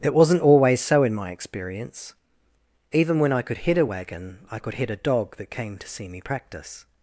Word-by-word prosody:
It 150 0 0
wasn't 165 +2 +6
always 135 -4 +6
so 145 +3 +4
in 120 -4 0
my 100 -4 -7
experience. 95 +4 -11 0.8
Even 165 +1 +2
when 145 -2 +2
I 125 -2 0
could 115 0 -7
hit 170 0 0
a 165 - +4
wagon 95 - -8
I 110 - -9
could 110 0 -9
hit 130 -2 -4
a 105 - -6
dog 115 -1 -2
that 100 -2 -14
came 105 -5 -9
to - - -16
see 100 - -11
me 90 0 -15
practice. - - -10
120 Hz, 215 wpm, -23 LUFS, 100-145 Hz, 0.8 s, wasn't